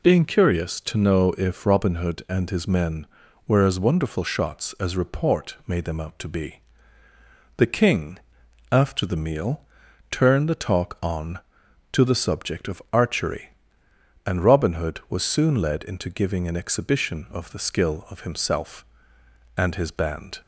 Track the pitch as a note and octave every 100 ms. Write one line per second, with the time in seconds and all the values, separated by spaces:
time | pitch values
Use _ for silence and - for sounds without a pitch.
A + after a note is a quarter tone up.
0 | F3+ F3+ D#3 - F3+ E2+ F2+ - - A2
1 | G2+ F#2+ F#2 - F#2+ - G2+ G2 G2 E2+
2 | F2 E2 - F#2 F2 F#2 F#2+ F#2 E2+ D#2+
3 | - _ _ _ - G#2 G2 F#2 G#2 F3
4 | C3+ - F2 - D#2+ - - - F#2 F2+
5 | F2+ - D#3+ F#2 - - - F2 E2 D#2+
6 | D#2 _ D#2+ E2 D2 - _ _ _ _
7 | _ _ - _ _ - A2+ - G#3+ G#2+
8 | D2+ F2+ _ _ _ _ _ B2+ C#3 -
9 | F2+ E2 D#2+ D#2 G2 D3+ _ - - _
10 | _ - B2+ C3+ D#3 E3 - F#2 F2 -
11 | E2+ D#2+ D#2+ F2 _ _ _ _ _ -
12 | B2+ B2 - D#2 - E2 - F#2+ - A#2
13 | B2 - D#2+ - - _ _ _ _ _
14 | _ _ - F#2 F#2+ C#3+ A2+ E2 E2 -
15 | _ - - - D#3 C3 D#2 D2+ - F#2
16 | F2+ - F#2+ F#2+ F2 E2+ - - F2 C#3
17 | - D#2+ - - F2 - - - E2+ D#2
18 | - F#2 F2+ D2+ - D2+ D#2 - _ _
19 | _ _ _ _ _ - F2+ E2 E2 -
20 | D#2+ D2 - -